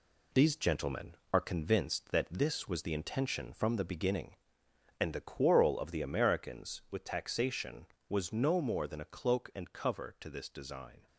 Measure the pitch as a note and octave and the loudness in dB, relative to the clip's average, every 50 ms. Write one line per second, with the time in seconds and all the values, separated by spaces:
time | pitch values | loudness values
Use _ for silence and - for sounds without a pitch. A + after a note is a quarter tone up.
0 | _ _ _ _ _ _ _ B2+ C#3+ D#3+ D3 - - F2+ D2+ - - C#2+ C2+ - | _ _ _ _ _ _ _ 6 6 6 4 2 2 2 2 4 0 -2 -2 -4
1 | - D#2+ - _ _ _ - F#2 - - F#2 E2+ D#2 F2 A2 G2+ D2 - - - | -6 -10 -14 _ _ _ 2 2 2 2 -2 -2 2 4 4 4 4 0 -6 -8
2 | _ - - E2 D#2 - E2+ F#2 C#3 D#3 - - - - F#2 E2 - F2 D#2 D#2 | _ 0 2 2 2 0 0 0 0 0 0 -4 -4 -4 -4 -2 -2 -2 -2 -2
3 | D#2 - - C3 C3+ - - - C2 A#1 - - - A2+ A#2+ G#2 F#2 F2+ F#2 E2 | -4 -2 -2 -2 -2 -2 -4 -6 -6 -10 -4 0 0 2 2 0 0 -2 -2 0
4 | F#2 F#2 G2+ F2 - A1+ - _ _ _ _ _ _ _ _ _ _ _ _ _ | 0 0 0 0 -4 -6 -16 _ _ _ _ _ _ _ _ _ _ _ _ _
5 | F2 E2+ D#2+ D#2 - - - - B2+ D#3+ F3+ C#3 F2+ D2+ C#2 - D2 D#2+ D#2 D#2 | -2 -2 -2 -6 -8 -10 -2 2 4 6 6 6 6 6 4 0 -4 -4 -4 -4
6 | C#2+ C#2 D2 G2 A#2+ G#2+ F2 D#2+ - - B1 A1+ G1+ - - - - - - F#2 | -4 -2 0 2 2 2 2 0 -4 -10 -12 -12 -12 -12 -12 -14 -10 -8 -8 -8
7 | _ - - E2+ - - - - B2 C3 - - - - - - - _ - _ | _ -6 -6 -6 -6 -4 -2 -2 -2 -2 -2 -6 -8 -8 -10 -14 -16 _ -20 _
8 | _ _ G2+ G2+ F2+ - G#2+ A2 B2+ D3 F3+ F3+ D#3 B2 G2+ E2+ D2+ C#2+ D#2+ D2 | _ _ 0 0 0 0 0 0 2 2 2 2 0 0 0 0 -2 -2 -4 -8
9 | D2+ _ - - - A#2+ B2 B2 _ - _ F#2+ F2+ - - - - C3+ G#2 - | -8 _ -12 -4 0 2 2 2 _ -8 _ -10 -10 -10 -12 -4 -2 -2 -2 -2
10 | C2 - - _ - E2 C#2 C#2 C2+ - _ D2 C#2 C#2 C#2 C2 C2 A#1 A#1+ - | -8 -10 -12 _ -14 -10 -10 -8 -10 -10 _ -12 -10 -10 -10 -10 -12 -14 -16 -20
11 | - _ _ | -20 _ _